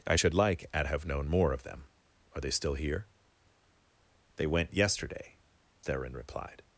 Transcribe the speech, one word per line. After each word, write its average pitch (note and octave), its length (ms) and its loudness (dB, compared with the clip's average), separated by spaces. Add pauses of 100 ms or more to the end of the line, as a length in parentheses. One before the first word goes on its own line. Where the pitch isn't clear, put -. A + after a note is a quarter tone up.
I E2+ 80 4
should E2+ 220 4
like G2 380 4
at C#2+ 140 0
have D2 180 -2
known C#2+ 240 -2
more E2 240 6
of C2 100 -4
them. G1+ 220 -14 (480)
Are - 80 -8
they C2+ 100 -4
still - 240 -2
here?" D2+ 320 -4 (1300)
"They D2+ 100 -2
went E2 260 0
yesterday," - 640 -2 (440)
Theron C2 320 -6
replied. - 480 -12 (160)